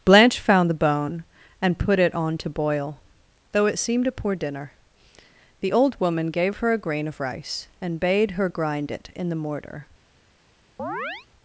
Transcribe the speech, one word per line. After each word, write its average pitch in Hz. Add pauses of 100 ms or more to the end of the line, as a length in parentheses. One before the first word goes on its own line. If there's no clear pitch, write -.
Blanche 214
found 185
the 165
bone 147 (360)
and 180
put 196
it 175
on 160
to -
boil, 147 (540)
though 208
it 208
seemed 247
a 254
poor 202
dinner. 143 (880)
The 190
old 262
woman 165
gave 175
her 233
a 226
grain 151
of 151
rice 131 (140)
and 170
bade 196
her 185
grind 147
it -
in 180
the 170
mortar. 151 (1600)